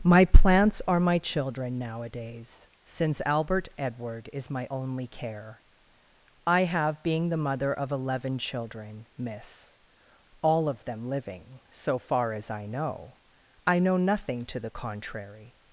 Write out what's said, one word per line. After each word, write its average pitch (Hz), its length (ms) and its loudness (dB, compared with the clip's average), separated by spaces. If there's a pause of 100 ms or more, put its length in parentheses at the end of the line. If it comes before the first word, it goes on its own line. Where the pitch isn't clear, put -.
My 180 220 8
plants 196 600 10
are 175 120 2
my 175 200 2
children 127 580 -4
nowadays, 117 880 -10 (160)
since - 400 -4
Albert 156 540 -2
Edward 117 560 -8
is 139 160 -10
my 127 220 -6
only 131 380 -6
care. 110 500 -12 (880)
I 180 180 2
have 156 380 -2
being 165 280 0
the 160 120 -2
mother 139 300 -2
of 139 180 -6
eleven 131 480 -4
children, 110 680 -10 (100)
miss, - 600 -10 (640)
all 160 280 2
of 123 160 -6
them 117 240 -8
living, 127 500 -8 (100)
so 131 300 -4
far 123 320 -2
as 107 180 -8
I 104 160 -8
know; 131 500 -8 (520)
I 180 140 4
know 185 160 2
nothing 180 480 -2
to 120 160 -8
the 113 100 -10
contrary. 107 840 -12 (160)